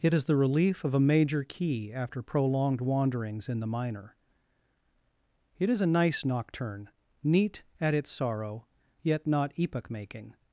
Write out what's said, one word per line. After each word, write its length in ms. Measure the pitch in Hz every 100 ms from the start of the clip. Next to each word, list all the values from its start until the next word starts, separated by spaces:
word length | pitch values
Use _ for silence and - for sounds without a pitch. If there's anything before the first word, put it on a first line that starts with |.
It 140 | 165
is 100 | 160
the 100 | 139
relief 480 | 143 135 147 190 185
of 120 | 143
a 40 | 135
major 440 | 139 156 151 147
key 500 | 135 - 175 120 104
after 300 | 123 123 127
prolonged 580 | 117 147 135 135 139 127
wanderings 680 | 127 135 135 123 107 107 107
in 120 | 117
the 80 | 113
minor. 480 | 117 123 104 101 _ _ _ _ _ _ _ _ _ _ _ _ _ _ _
It 100 | 196
is 100 | 233
a 60 |
nice 400 | 180 170 170 -
nocturne, 640 | 131 123 - - 120 101 101 _ _ _
neat 380 | 147 175 208 - - _
at 140 | 156
its 180 | 151 143
sorrow, 540 | - 127 110 107 110 _ _ _ _
yet 240 | 160 156 151
not 240 | 147 143 -
epoch 340 | 170 127 -
making. 440 | 110 101 113 110 - _